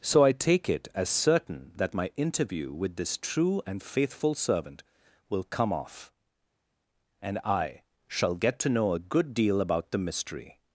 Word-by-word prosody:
So, 150 -3 +7
I 135 - +8
take 170 +6 +3
it - - -1
as 95 -2 -1
certain 90 - +2
that - - -2
my 90 +1 -2
interview 145 - -2
with 90 +3 -4
this 90 -1 -2
true 180 +5 0
and 95 0 -7
faithful 140 +3 0
servant 75 - -1 0.5
will 95 -2 -2
come 95 - -1
off, - - -7 1.1
and - - -4
I - - -1 0.2
shall 85 - 0
get 120 +8 +1
to 145 - +2
know 110 -7 +2
a 85 - 0
good 145 - 0
deal 105 -4 +3
about 85 -3 -2
the 100 - 0
mystery!" 90 -4 -5
100 Hz, 165 wpm, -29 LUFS, -, 1.1 s, I